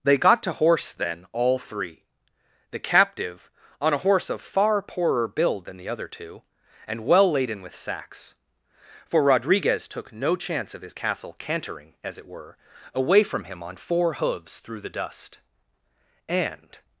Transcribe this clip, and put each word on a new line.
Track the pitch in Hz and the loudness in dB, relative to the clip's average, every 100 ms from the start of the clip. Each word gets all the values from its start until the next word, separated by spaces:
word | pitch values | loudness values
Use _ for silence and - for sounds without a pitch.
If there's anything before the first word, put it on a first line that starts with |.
They | 139 139 | 4 4
got | 175 233 | 6 4
to | 190 | 0
horse | 143 160 165 - | 2 4 4 0
then, | - 87 85 90 | -4 -4 -4 -8
all | 113 123 131 | 0 2 0
three; | - 104 90 80 _ _ _ _ _ _ _ | -2 -6 -6 -10 _ _ _ _ _ _ _
the | 117 | -10
captive | - 175 196 - 90 90 - _ _ _ | 2 4 4 0 -8 -8 -20 _ _ _
on | 151 | 0
a | 147 | 2
horse | 190 190 - | 2 2 0
of | 110 | -6
far | - 190 208 208 | -2 2 2 2
poorer | - - 170 127 113 | -2 0 2 2 0
build | 120 165 104 | 2 0 0
than | 90 92 | -6 -10
the | 92 | -8
other | 113 87 | -6 -8
two | - 85 98 _ _ _ _ - | -10 -12 -12 _ _ _ _ -8
and | 113 | -6
well | 113 180 196 | 4 6 6
laden | 143 123 104 | 2 -2 -4
with | 92 | -10
sacks, | - - 87 - - - _ _ _ _ _ - - | -10 -8 -8 -8 -16 -16 _ _ _ _ _ -20 -20
for | _ 165 | _ 4
Rodriguez | 139 127 123 190 139 101 - | 6 4 4 2 2 0 -4
took | 127 - | -12 -12
no | 107 139 | -4 -2
chance | 175 - 151 101 | -2 -2 -6 -6
of | 92 | -10
his | 87 | -12
castle | - 110 101 90 - | -6 -4 -4 -8 -12
cantering, | - 160 - 80 76 _ | -6 -6 -6 -12 -14 _
as | 98 92 | -10 -10
it | 87 | -12
were, | 87 78 - _ - - | -14 -14 -20 _ -20 -6
away | 131 131 202 | -2 4 6
from | 220 120 | 4 -4
him | - 90 | -6 -10
on | 87 | -10
four | 92 - 175 170 | -12 -2 2 2
hooves | 151 151 92 82 - | 2 0 -2 -8 -16
through | - 110 | -10 -8
the | 95 | -6
dust. | 98 92 - - - _ _ _ _ _ _ _ _ - | -6 -6 -8 -16 -18 _ _ _ _ _ _ _ _ -4
And | 180 123 80 _ - _ _ | -2 -2 -6 _ -20 _ _